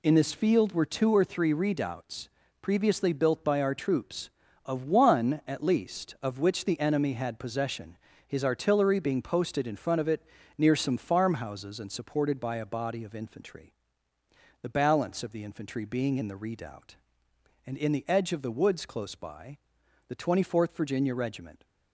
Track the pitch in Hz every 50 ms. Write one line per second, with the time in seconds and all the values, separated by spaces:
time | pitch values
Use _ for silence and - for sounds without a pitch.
0 | - 156 160 160 151 - - - 214 214 226 233 220 202 180 170 156 - - -
1 | 220 220 220 202 180 - - - 170 156 151 151 190 208 196 143 107 87 85 87
2 | - _ - - - _ _ _ _ _ _ _ - - 196 202 202 214 185 -
3 | - 175 165 131 160 160 160 - _ 151 147 143 139 135 139 - - - 185 131
4 | - _ - - - - _ _ _ _ _ _ _ - 131 127 127 139 170 233
5 | 277 247 175 123 113 123 151 151 _ - 139 - - 165 185 123 92 - - -
6 | - - - _ - 135 123 131 151 185 185 - - - 170 - 151 151 151 143
7 | 147 139 127 113 131 123 113 _ - 123 104 139 139 127 - - 85 82 82 _
8 | _ _ _ _ _ _ - 135 135 131 123 - - 202 208 208 196 196 196 196
9 | 160 147 135 127 117 - - 175 180 - - 147 123 120 101 - - 165 170 165
10 | 151 156 160 - _ _ _ - - _ _ - 151 156 156 - - 143 127 117
11 | - - 175 175 190 185 170 113 120 104 104 98 101 101 101 123 107 98 - -
12 | 123 - - 151 147 147 143 131 117 113 117 117 110 101 - 113 117 113 113 117
13 | 113 101 107 110 110 - - - - - - 78 80 - _ _ _ _ _ _
14 | _ _ _ _ _ _ _ _ _ _ _ _ - 123 - 143 143 151 156 151
15 | 123 95 - - - 107 107 110 104 104 - - 107 - - 120 107 107 117 123
16 | 131 139 135 131 120 101 98 98 104 110 117 104 90 76 67 - _ - - _
17 | _ _ _ _ _ _ _ _ _ _ _ _ _ 131 131 139 147 151 151 135
18 | - - 180 196 185 - 175 151 131 123 110 123 180 208 185 160 - - - 120
19 | 101 95 - _ - 80 73 78 85 127 147 _ _ _ _ _ _ _ _ _
20 | _ _ 123 - - 175 175 190 185 - - 170 170 165 _ - 160 - 135 131
21 | 139 135 123 123 120 117 101 - 85 80 78 _ _ _ _ _ _ _